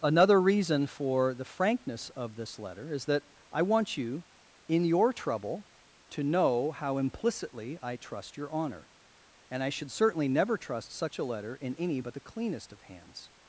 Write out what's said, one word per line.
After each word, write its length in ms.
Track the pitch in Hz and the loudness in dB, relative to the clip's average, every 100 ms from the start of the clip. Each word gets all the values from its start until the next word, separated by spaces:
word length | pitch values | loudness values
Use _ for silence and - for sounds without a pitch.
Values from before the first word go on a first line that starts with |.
Another 380 | 147 160 190 196 | 6 8 8 8
reason 460 | 185 208 170 147 139 | 8 4 2 2 0
for 480 | - 139 131 131 | -2 0 4 2
the 100 | 127 | 0
frankness 640 | 131 - 190 247 - 113 - | -10 0 0 0 -4 -8 -10
of 260 | - 117 110 | -8 -8 -6
this 220 | 110 - | -10 -8
letter 340 | 101 90 147 | -10 -10 -6
is 120 | 143 | -6
that 200 | - 147 - - - | 0 0 0 -20 -6
I 100 | 151 | 0
want 360 | 180 220 214 - | 4 2 2 -2
you, 260 | 117 143 - - - - - | -4 -4 -10 -20 -20 -20 0
in 160 | 165 175 | 2 4
your 260 | 170 233 | 4 4
trouble, 540 | 247 - 110 104 180 - - _ _ - | 2 -2 -2 -4 -8 -10 -20 _ _ -10
to 140 | - | -4
know 480 | 143 175 156 120 143 | 0 4 4 2 -2
how 240 | 143 143 135 | -4 -4 0
implicitly 800 | 135 - 226 - - 120 113 156 | -2 0 -2 -2 -10 -10 -10 -8
I 140 | 123 123 | -8 -8
trust 400 | - 107 - - | -10 -10 -10 -12
your 120 | 143 | -6
honor; 380 | 156 151 90 - - - - - - - | -4 -4 -8 -16 -20 -20 -20 -20 -20 -10
and 120 | 131 | -4
I 60 | 135 | -4
should 240 | - 139 | -4 -8
certainly 360 | - 220 160 143 | 2 2 2 0
never 280 | 135 202 220 | 2 2 -2
trust 360 | - 120 - | -4 -6 -6
such 260 | - 160 - | -8 -6 -4
a 60 | |
letter 320 | 135 110 107 131 | -4 -4 -8 -8
in 200 | 131 131 | -8 -4
any 240 | 175 135 | -2 -2
but 180 | 123 | -6
the 80 | 127 | -12
cleanest 520 | - 220 233 127 - | -12 -6 -4 -6 -10
of 80 | 101 | -20
hands. 500 | - 90 - - - _ | -20 -20 -18 -20 -20 _